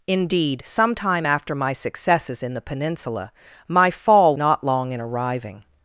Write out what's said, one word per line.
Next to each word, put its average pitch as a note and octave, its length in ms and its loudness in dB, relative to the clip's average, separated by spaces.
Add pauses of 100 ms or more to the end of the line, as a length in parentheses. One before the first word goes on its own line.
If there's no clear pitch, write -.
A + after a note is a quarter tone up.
Indeed, F3 580 0
some A3+ 300 0
time F3+ 320 -2
after D3 280 -2
my C3+ 200 -2
successes - 680 -2
in B2 120 -6
the A#2+ 80 -6
Peninsula, C3+ 720 -6 (360)
my F3+ 240 4
fall F#3+ 460 4
not D3 260 0
long C3 300 -2
in A#2+ 80 -6
arriving. A#2+ 640 -6 (200)